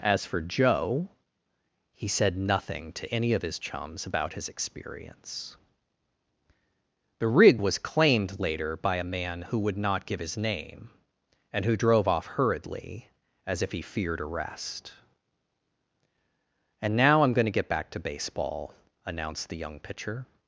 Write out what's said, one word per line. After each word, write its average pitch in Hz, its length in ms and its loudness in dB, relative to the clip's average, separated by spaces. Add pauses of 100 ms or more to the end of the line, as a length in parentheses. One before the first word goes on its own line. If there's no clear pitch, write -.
As 101 240 2
for 90 160 -2
Joe 113 680 2 (840)
he - 140 -6
said 98 280 2
nothing 92 560 -2
to - 220 -8
any 117 180 2
of 101 120 2
his 82 160 -6
chums 76 480 -10
about 78 260 -2
his - 160 -8
experience. - 1040 -12 (1600)
The 117 80 2
rig 131 340 10
was 98 180 2
claimed 110 640 2
later 80 380 -2
by 92 180 0
a 90 180 -4
man 87 360 -6
who 117 100 0
would 101 180 0
not 101 280 0
give 95 160 -4
his 80 160 -6
name, 107 540 -6 (600)
and 101 140 -2
who 113 100 2
drove 113 320 4
off 85 200 0
hurriedly, - 800 -4 (360)
as 92 160 -2
if 95 120 -2
he 85 80 -4
feared 85 400 -4
arrest. - 720 -8 (1900)
"And 107 140 0
now 147 280 8
I'm 127 100 4
going 117 140 4
to 104 100 0
get 98 100 0
back 78 240 -2
to - 80 -8
baseball," 73 760 -6 (320)
announced 80 440 -6
the 85 80 -8
young 76 240 -8
pitcher. 120 440 -8 (220)